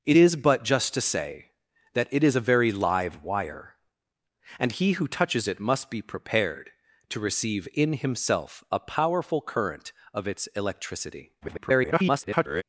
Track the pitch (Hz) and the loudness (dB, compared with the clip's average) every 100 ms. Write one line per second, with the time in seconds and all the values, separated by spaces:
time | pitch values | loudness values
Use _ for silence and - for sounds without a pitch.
0 | - 156 175 165 143 131 - 135 - 135 | 6 8 8 6 4 4 2 0 0 -4
1 | - 92 73 71 - _ _ _ _ 120 | -2 -4 -4 -10 -18 _ _ _ _ -4
2 | 120 143 151 127 113 123 117 98 92 92 | 0 4 4 4 4 4 4 2 0 2
3 | 90 78 76 101 80 - - _ _ _ | -2 -8 -6 -4 -4 -10 -18 _ _ _
4 | _ _ _ _ - - 123 - 190 180 | _ _ _ _ -20 -4 -4 2 0 0
5 | 151 - 175 120 104 - 107 135 - 113 | -4 0 0 0 -2 -4 -2 -2 -4 -10
6 | - - - 113 92 73 - _ _ _ | -8 -14 -2 0 0 -6 -16 _ _ _
7 | _ 113 104 - 113 104 87 147 151 156 | _ -6 -4 -4 -4 -4 -4 -2 -2 0
8 | 135 120 - 95 69 - _ 98 - - | -4 -4 -2 -2 -2 -18 _ -6 -4 -2
9 | 160 175 - 156 - - 98 73 - _ | 0 -2 -2 -6 -2 -4 -4 -6 -16 _
10 | - 107 98 95 - 104 101 - - 95 | -10 -6 -6 -8 -8 -4 -6 -6 -10 -10
11 | - 71 67 _ - - - 131 127 160 | -12 -14 -20 _ -14 -12 0 2 2 2
12 | 185 139 - - 160 117 | 2 0 0 -2 0 -4